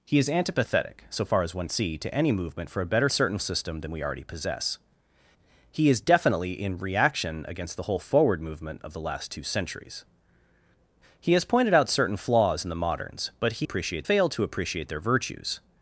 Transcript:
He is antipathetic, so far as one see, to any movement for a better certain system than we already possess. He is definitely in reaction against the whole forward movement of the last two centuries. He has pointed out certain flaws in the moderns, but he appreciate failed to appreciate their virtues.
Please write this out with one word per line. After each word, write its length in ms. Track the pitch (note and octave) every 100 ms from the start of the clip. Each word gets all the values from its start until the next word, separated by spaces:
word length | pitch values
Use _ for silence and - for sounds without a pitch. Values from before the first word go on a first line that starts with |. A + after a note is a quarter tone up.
He 120 | - D3
is 120 | C3+
antipathetic, 760 | E3 F3+ - A#2 G2 - - -
so 160 | -
far 160 | G2+ G2+
as 140 | E2+
one 140 | F2+ E2+
see, 300 | - F#2 D#2
to 160 | -
any 180 | - D#3+
movement 380 | G2+ E2+ - E2
for 120 | G2+
a 40 | F2+
better 240 | A2 C#3+
certain 280 | - A#2 G2+
system 400 | - E2+ - D#2+
than 100 | D#2
we 120 | D#2+
already 220 | C#2+ C2
possess. 540 | - E2 F2+ C#2+ - - _ _ _ _ _ _ _ _ _
He 180 | - D3+
is 120 | A#2+
definitely 600 | - E3+ C#3+ F2 F#2 F2+
in 180 | G2+ F2+
reaction 680 | F#2+ F#2+ C#3+ - E2+ D#2+ -
against 280 | F2 F2 -
the 80 |
whole 140 | F2+ F#2
forward 440 | - C#3 D3 F2
movement 400 | D#2+ D#2 D#2 D2+
of 100 | D#2
the 80 | D#2+
last 320 | D#2 C2+ -
two 100 | -
centuries. 600 | C#2+ A2 F2 - - - - _ _ _ _ _ _ _ _ _ _ _
He 120 | -
has 120 | F3
pointed 300 | - A#3+ A#3+
out 140 | E3 B2+
certain 280 | - G2+ G2+
flaws 480 | - A#2 G2+ D#2
in 60 | E2+
the 60 | E2+
moderns, 540 | E2+ D#2 - - - _
but 140 | A#2
he 140 | A2
appreciate 440 | - A#2+ - D#2+
failed 300 | - G3+ F3
to 120 | -
appreciate 440 | G2 - F2 E2 D2+
their 120 | D#2
virtues. 640 | G2+ B2+ - - - - _ _